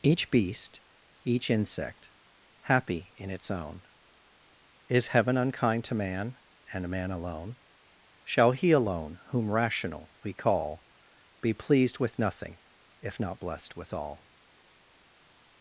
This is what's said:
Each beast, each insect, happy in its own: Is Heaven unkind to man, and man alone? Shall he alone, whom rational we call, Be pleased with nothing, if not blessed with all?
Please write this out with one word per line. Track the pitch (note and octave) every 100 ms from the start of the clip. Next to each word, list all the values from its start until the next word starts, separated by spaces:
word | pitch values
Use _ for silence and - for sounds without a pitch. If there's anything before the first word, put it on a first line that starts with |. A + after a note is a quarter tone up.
Each | C#3+ E3+ -
beast, | B2+ F#2 A#2 - - - - _ -
each | B2+ A#2+ -
insect, | A2+ G2+ - C#2 - - - _ _ _ _
happy | - B2+ - E2+ F#2 -
in | G2
its | F#2 -
own: | F#2 D2+ E2+ - _ - - _ - - - - _ -
Is | B2 -
Heaven | B2 A2 B2+
unkind | B2+ - A#2+ A2+
to | -
man, | A2+ G2 F#2 A2 B2 - - -
and | F#2+ F2+
man | F#2+ F#2
alone? | F2+ F2 D#2+ F#2 B2 _ _ _ _ _ _
Shall | - - A#2
he | C3 F3
alone, | D3+ G#2+ F2 D2+ E2 -
whom | B2+ G#2+
rational | G#2+ A#2 - F#2 D#2 - -
we | G#2
call, | F#2 A#2 F#2 D2+ D2+ - - - - - -
Be | A#2
pleased | G#2+ - C#3 B2+ -
with | A#2+ -
nothing, | G#2 - D#2+ E2+ _ _ - -
if | G2+ -
not | F#2+ F#2
blessed | F2+ D2+ -
with | - E2+
all? | F2 D2 - - _ - - - - - - - - - _ _ _